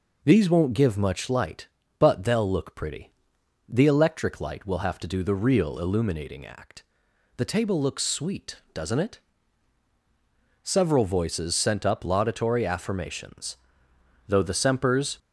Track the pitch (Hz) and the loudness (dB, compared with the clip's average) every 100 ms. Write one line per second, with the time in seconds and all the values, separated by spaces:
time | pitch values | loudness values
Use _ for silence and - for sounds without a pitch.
0 | _ _ - 208 190 170 147 117 139 101 | _ _ 6 6 6 4 4 4 2 4
1 | 98 90 - 127 87 - - _ _ _ | 0 -2 -2 -2 -2 -8 -20 _ _ _
2 | 151 92 104 117 98 90 - - 78 62 | 4 4 0 0 0 -2 -4 -10 -10 -10
3 | - _ _ _ _ _ _ 117 147 143 | -18 _ _ _ _ _ _ 4 4 6
4 | 160 - 92 - 67 - - 90 92 - | 2 0 -6 -6 -10 -8 -6 -4 -4 -6
5 | 85 92 90 98 117 127 76 64 90 104 | -6 -4 -2 0 2 2 0 -4 -2 -2
6 | 110 80 67 69 57 - - - _ _ | -2 -4 -10 -14 -16 -18 -20 -20 _ _
7 | _ _ _ - 123 202 220 175 135 - | _ _ _ -8 -4 -2 0 0 -2 -2
8 | - - 156 185 - - _ - 80 120 | -6 -4 -6 -8 -12 -18 _ -10 -2 -2
9 | 208 - _ _ _ _ _ _ _ _ | -2 -8 _ _ _ _ _ _ _ _
10 | _ _ _ _ _ _ - 196 175 143 | _ _ _ _ _ _ -2 0 4 2
11 | 95 92 82 - 82 - 113 104 98 104 | 2 0 -2 -4 -4 -2 0 0 0 -2
12 | 85 95 110 - 113 120 101 90 - 95 | 0 0 0 -2 -2 0 -2 -4 -4 -6
13 | 76 - - - - - _ _ _ _ | -6 -10 -14 -14 -14 -14 _ _ _ _
14 | _ _ - 98 92 90 135 131 131 127 | _ _ 0 0 2 0 0 2 0 0
15 | 143 - _ | -2 -8 _